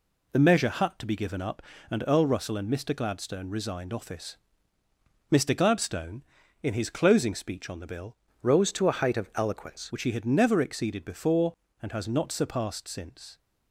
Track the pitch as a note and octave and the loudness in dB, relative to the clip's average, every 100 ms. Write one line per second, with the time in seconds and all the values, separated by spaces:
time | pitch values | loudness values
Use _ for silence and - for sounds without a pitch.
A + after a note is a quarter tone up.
0 | _ _ _ - D3+ F3 A#2+ - F#3+ _ | _ _ _ 4 6 6 4 0 -2 _
1 | A2 G#2+ G2+ F#2 F#2+ - - - - A#2 | -4 -2 -2 -4 -6 -8 -16 -20 -8 -4
2 | - D3+ D3+ A2+ - G#2 G2+ C3+ - C#3+ | 2 4 4 2 -2 -4 -2 -4 -4 -4
3 | A2+ G2 - F#2+ F#2 A2 G#2 F2+ F2+ A2+ | -4 -6 -10 -10 -6 -6 -6 -8 -8 -10
4 | - F2+ - - _ _ _ _ _ _ | -10 -12 -14 -16 _ _ _ _ _ _
5 | _ _ _ D3 - B2+ F#3+ A3+ - F#2 | _ _ _ 2 4 2 4 4 -2 -4
6 | E2 A2+ _ _ _ _ D3 A2 A2 - | -6 -12 _ _ _ _ -2 -2 -4 2
7 | E3+ A3 A#2+ F#2+ - F2+ - F2 E2+ F2 | 6 6 4 -4 -8 -10 -10 -12 -10 -10
8 | G2+ _ _ _ A#2 D#3 G3 - F#3 - | -10 _ _ _ 4 4 4 2 0 2
9 | B2+ A#2 G2 - G#2+ G2 D#2 - - A#2 | 0 0 -4 -2 -2 -2 -10 -14 -10 -4
10 | B2+ A2 A2 C#3+ A#3 G3+ B2+ - A2 G2+ | -2 -2 2 4 4 4 0 -2 -4 -4
11 | F#2+ F2+ D#3 E3 E3+ - _ _ G#2+ A2+ | -10 -4 0 2 2 -2 _ _ -6 -6
12 | G2+ B2+ D3+ - D3 B2+ A2 - - - | -2 -2 -2 -4 -4 -2 -4 -6 -10 -12
13 | E2 - - - _ _ _ | -12 -16 -20 -20 _ _ _